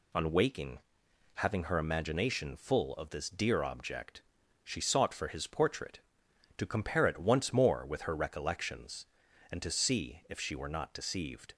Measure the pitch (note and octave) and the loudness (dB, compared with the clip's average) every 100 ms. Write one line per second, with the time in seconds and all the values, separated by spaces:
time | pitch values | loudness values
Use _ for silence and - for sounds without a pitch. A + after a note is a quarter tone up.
0 | _ F2 D#2+ E2+ B2+ - C#2 C2+ _ _ | _ 0 4 6 4 2 -8 -8 _ _
1 | _ _ _ - - F#2+ D#2+ E2+ D#2 D#2+ | _ _ _ -2 0 0 2 2 2 0
2 | D#2+ D#2 B2 - D2 C2 - C3 - - | 0 0 0 -2 -6 -10 0 2 2 -6
3 | D#2 D#2 - F#2 A2 F#2+ C#2 B1+ - A#1+ | -8 -6 -8 -2 2 2 0 -4 -8 -8
4 | - - _ _ _ _ - - - C#3 | -8 -18 _ _ _ _ -10 -4 0 4
5 | A#2+ - D#2 D#2+ - - D#3 - - - | 2 0 -6 -6 -8 0 0 0 -10 -12
6 | _ _ _ _ _ - G2+ A2 - D#3+ | _ _ _ _ _ -6 -2 -2 0 4
7 | A#2 - F2+ C3 - A#2+ B2+ B1+ C2+ D2+ | 4 4 4 4 4 6 6 4 -2 -4
8 | - D#2 D#2 - D2+ F2 - B1 - - | -2 -2 -2 0 -2 -2 -6 -8 -12 -14
9 | - _ _ _ - F2 F2 - - B2 | -14 _ _ _ -8 -6 -4 0 2 2
10 | B1+ - - E2 - - C#2+ D#2 C#2+ - | 0 -10 -12 -8 -6 -4 -4 -4 -6 -6
11 | - F#2+ D2 A#1+ - | -4 -4 -4 -6 -14